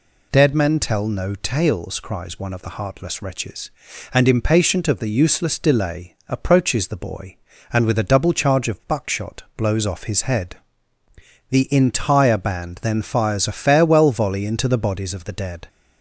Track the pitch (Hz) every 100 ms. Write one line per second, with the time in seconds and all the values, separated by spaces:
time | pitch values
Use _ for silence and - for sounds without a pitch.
0 | _ _ _ 135 143 147 147 156 - 107
1 | 107 101 95 101 - 131 165 95 87 -
2 | - 98 90 - 98 92 - - 101 -
3 | 90 - 95 - - - - _ - -
4 | - 127 127 123 - 170 170 185 165 117
5 | 110 107 156 - 160 - 160 123 90 82
6 | 87 _ - 127 - 180 180 113 95 87
7 | - 87 98 _ _ _ _ 117 113 110
8 | 101 135 170 - 139 135 120 104 - 147
9 | - - 87 - - - 110 110 104 82
10 | - 101 - 120 90 - _ _ _ _
11 | _ - _ _ _ 131 131 139 131 -
12 | - 139 135 107 101 90 87 87 113 110
13 | - 123 107 104 - - - 147 165 156
14 | 156 117 101 98 101 113 131 123 104 95
15 | 95 95 - 92 92 85 - _ _ _